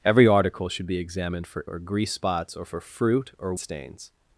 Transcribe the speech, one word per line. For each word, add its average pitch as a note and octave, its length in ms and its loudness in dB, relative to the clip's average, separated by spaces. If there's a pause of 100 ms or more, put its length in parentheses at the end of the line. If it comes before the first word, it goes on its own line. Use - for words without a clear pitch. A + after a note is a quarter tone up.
Every A2+ 220 8
article G2 420 4
should F2+ 200 -8
be F2+ 100 -2
examined F2 480 -6
for - 240 -10
or F2 100 -10
grease G2+ 320 -2
spots, F2 460 -4
or F2 80 -10
for E2+ 160 -10
fruit B2 580 0
or F#2 160 -4
stains. D2 560 -12 (260)